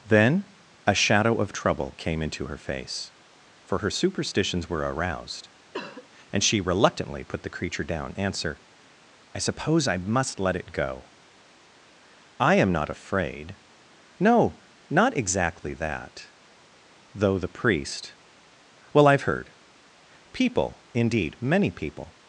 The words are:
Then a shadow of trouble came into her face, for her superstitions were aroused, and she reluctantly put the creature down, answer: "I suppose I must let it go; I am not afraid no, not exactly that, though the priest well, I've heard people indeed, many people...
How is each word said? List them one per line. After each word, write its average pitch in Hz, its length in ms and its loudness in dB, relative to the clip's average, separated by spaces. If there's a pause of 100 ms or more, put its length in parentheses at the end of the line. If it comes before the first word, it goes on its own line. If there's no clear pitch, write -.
Then 117 400 6 (400)
a 104 80 4
shadow 107 460 4
of 104 120 -2
trouble 73 460 -2
came 80 240 -2
into 76 260 -4
her 73 100 -8
face, - 540 -10 (520)
for 95 160 -2
her 101 100 -2
superstitions 110 800 -2
were 85 100 -2
aroused, 71 720 -6 (840)
and - 100 0
she 107 180 2
reluctantly 90 640 -2
put - 180 -10
the - 60 -10
creature - 360 -8
down, 76 320 -8
answer: 95 440 -6 (760)
"I 101 40 -8
suppose 156 480 0
I 92 100 0
must 110 420 -2
let 92 180 0
it - 160 -8
go; 65 340 -4 (1300)
I 147 180 4
am 107 160 4
not 76 160 0
afraid 78 680 -4 (640)
no, 185 380 4 (320)
not 214 280 2
exactly 87 580 -2
that, 71 520 -8 (880)
though 98 240 2
the 87 100 -4
priest - 680 -2 (800)
well, 147 160 8
I've 139 140 6
heard 65 280 -4 (800)
people 143 520 -2 (100)
indeed, 113 480 0
many 147 300 2
people... - 440 -10 (140)